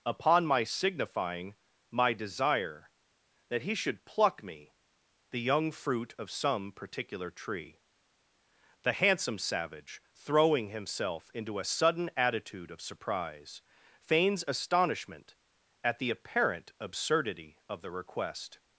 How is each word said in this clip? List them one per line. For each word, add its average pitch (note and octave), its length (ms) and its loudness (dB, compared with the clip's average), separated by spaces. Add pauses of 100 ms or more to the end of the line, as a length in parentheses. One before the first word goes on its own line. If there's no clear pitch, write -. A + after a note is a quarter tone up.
Upon E3 400 6
my C3+ 180 4
signifying G2+ 920 -2 (360)
my B2 220 2
desire G2+ 800 -2 (580)
that A#2+ 140 0
he G3+ 120 -4
should B2 300 -4
pluck - 380 2
me D#2+ 300 -12 (560)
the B2+ 100 -4
young D3 320 2
fruit A#2+ 460 -4
of G#2 140 -10
some G2+ 400 -2
particular G2 580 -8
tree, E2 500 -8 (1040)
the B2 100 2
handsome F3 460 2
savage, D#2+ 640 -6 (140)
throwing D3 540 4
himself G2+ 640 -6
into G#2+ 260 -4
a F2+ 40 -4
sudden E3+ 520 0
attitude G#2+ 560 0
of - 80 -14
surprise, E2 840 -6 (380)
feigns F3 480 2
astonishment C3+ 880 0 (480)
at A#2+ 160 0
the B2+ 100 0
apparent G#2+ 720 0
absurdity G2 760 -2 (100)
of F#2 140 -8
the F2+ 100 -8
request. - 680 -8 (200)